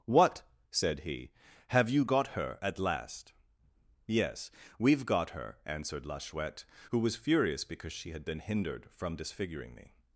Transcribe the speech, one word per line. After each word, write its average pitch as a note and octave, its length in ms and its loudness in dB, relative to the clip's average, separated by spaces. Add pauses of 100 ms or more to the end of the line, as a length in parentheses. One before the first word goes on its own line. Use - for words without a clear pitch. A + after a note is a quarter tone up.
'What!' D#3 380 6 (280)
said D#2+ 300 0
he, C#2 300 -8 (360)
'have A#2+ 220 4
you C3+ 160 4
got C3 240 2
her C#2+ 340 -4
at G2 180 -4
last?' D#2 540 -4 (760)
'Yes, G#2 420 0 (300)
we've C3+ 260 6
got F2+ 260 2
her,' A1 340 -10
answered D2+ 400 -6
La C#2+ 140 -6
Chouette, - 440 -6 (260)
who A#2+ 100 0
was A2+ 160 2
furious A#2+ 500 2
because - 280 -10
she - 180 -10
had D#2 120 -8
been D#2+ 180 -6
hindered E2+ 500 -4
from E2 260 -6
disfiguring D2 560 -8
me. - 220 -20 (200)